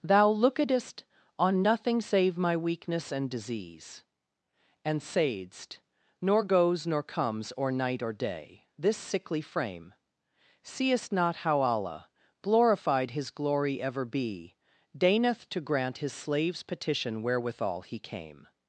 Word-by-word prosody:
Thou 200 +4 +7
lookedest 255 +3 +2 0.3
on 185 +3 +4
nothing 230 +3 +3
save 190 -5 +2
my 175 -1 +2
weakness 170 0 -3
and 135 -1 -2
disease; 100 -9 -9 0.8
And 155 -1 0
saidst 110 - -3 0.4
'Nor 205 +4 +4
goes 175 -4 +3
nor 150 -3 0
comes, 110 -3 -3
or 135 +1 -1
night 130 -1 -1
or 115 -2 -3
day, 105 - -7
this 200 +8 +2
sickly 180 -7 -4
frame. 105 - -6 0.7
Seest 260 -4 0
not 175 -3 +2
how 155 -4 +2
Allah 115 -7 -1 0.3
(glorified 205 - +4
His 140 +1 -5
glory 145 -2 -1
ever 135 0 -3
be!) 105 - -5 0.4
Deigneth 220 +6 +3
to 185 - -3
grant 135 -5 -1
His 145 -3 -5
slave's 155 +3 -2
petition 130 -10 -3
wherewithal 120 0 -2
he - - -10
came. 75 -3 -12
150 Hz, 130 wpm, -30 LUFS, 125-185 Hz, 0.8 s, Thou